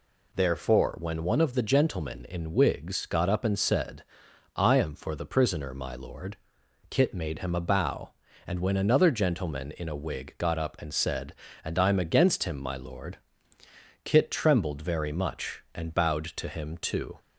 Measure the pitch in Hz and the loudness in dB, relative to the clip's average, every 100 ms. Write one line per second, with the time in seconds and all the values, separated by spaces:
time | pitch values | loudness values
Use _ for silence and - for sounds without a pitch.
0 | _ _ _ - 90 82 - 107 67 - | _ _ _ 0 0 0 4 4 4 -2
1 | 82 82 87 123 156 123 110 135 151 95 | -4 -2 0 0 2 0 2 2 2 0
2 | 71 - - 90 80 90 131 - 80 98 | -6 -8 -8 -6 -2 2 2 2 -6 -8
3 | - 82 90 107 110 101 - 92 - - | -2 0 2 2 0 0 0 0 -2 -10
4 | - - - - _ - 101 135 87 73 | -20 -20 -20 -20 _ 0 4 4 2 -4
5 | - 73 78 - 127 82 69 65 65 62 | -6 -6 0 2 2 0 -4 -6 -6 -8
6 | 64 69 92 - _ _ _ _ _ - | -10 -10 -10 -10 _ _ _ _ _ 0
7 | 127 90 80 78 90 87 85 98 78 - | 0 0 -4 -4 -2 -2 2 2 2 -4
8 | - _ _ - - 90 92 98 98 135 | -10 _ _ -20 -6 -2 0 2 4 6
9 | 180 123 92 90 87 69 69 - 82 73 | 4 4 0 0 -4 -4 -6 -6 -6 -4
10 | 76 67 67 _ 85 80 78 - 80 - | -4 -6 -8 _ 0 0 -2 -6 -8 -2
11 | 90 69 69 - - - 82 82 95 98 | -2 -2 -6 -14 -20 -12 -4 2 4 2
12 | 85 123 180 - - 69 67 67 64 64 | 2 4 4 2 -4 -4 -6 -6 -8 -10
13 | 69 92 _ _ _ _ - - - _ | -10 -12 _ _ _ _ -20 -20 -20 _
14 | - 151 - - 156 135 78 73 78 82 | 4 4 4 2 4 4 4 -4 -2 0
15 | 76 78 92 - - - _ - 82 85 | 0 0 -2 -4 -10 -10 _ -8 -2 2
16 | 82 78 78 - 76 82 76 80 - 80 | 2 0 -4 -8 -8 -6 -6 -6 -4 -4
17 | 64 - _ | -4 -10 _